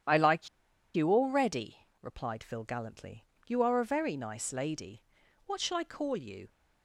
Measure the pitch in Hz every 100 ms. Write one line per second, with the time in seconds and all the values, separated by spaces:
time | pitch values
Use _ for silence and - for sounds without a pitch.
0 | - 156 156 165 - _ _ _ _ 175
1 | 156 214 269 277 269 165 110 - _ _
2 | 127 - 123 110 - 117 110 120 113 -
3 | 95 110 _ _ - 240 240 247 233 294
4 | 311 147 110 107 - 127 147 156 90 107
5 | _ _ _ _ - 381 - 349 330 -
6 | 294 226 117 98 98 _ _ _